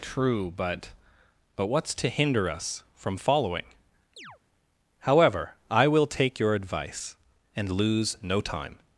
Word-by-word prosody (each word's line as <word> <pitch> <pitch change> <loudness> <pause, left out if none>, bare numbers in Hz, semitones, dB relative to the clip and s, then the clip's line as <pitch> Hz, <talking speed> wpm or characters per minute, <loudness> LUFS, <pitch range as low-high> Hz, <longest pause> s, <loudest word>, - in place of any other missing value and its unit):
"True, 120 -10 -1
but 90 0 -5 0.6
but 100 - -1
what's 155 +9 0
to 145 - 0
hinder 125 -7 +2
us 80 - -5
from 95 - -6
following? 130 - +1 1.4
However, - - +4
I 125 +6 +6
will 150 -1 +5
take 135 -4 0
your 105 -1 +3
advice, 95 -2 -6 0.4
and 105 -3 -3
lose 110 +3 +1
no 95 +2 0
time. - - -8
110 Hz, 125 wpm, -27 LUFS, 95-135 Hz, 1.4 s, I